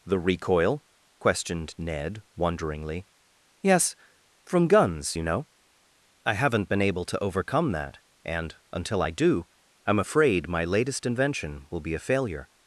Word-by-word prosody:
"The 95 - +1
recoil?" 90 0 +2 0.3
questioned 80 -3 0
Ned, 85 +5 -6
wonderingly. 80 0 -4 0.6
"Yes, 185 -3 +6 0.5
from 175 -3 +4
guns, 120 - +5
you 80 - -4
know. 80 0 -2 0.8
I - - +2
haven't 115 -9 +2
been 100 0 +2
able 95 -3 +1
to - - -3
overcome - - 0
that, - - -6 0.3
and, 80 0 -5 0.2
until - - -2
I - - +1
do, - - +2 0.4
I'm 100 0 +3
afraid 90 - +3
my 85 -1 -1
latest 120 +10 0
invention 120 - -1
will 85 - -6
be 80 +1 -6
a 80 - -3
failure." 125 - -2
90 Hz, 140 wpm, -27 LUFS, 80-120 Hz, 0.8 s, Yes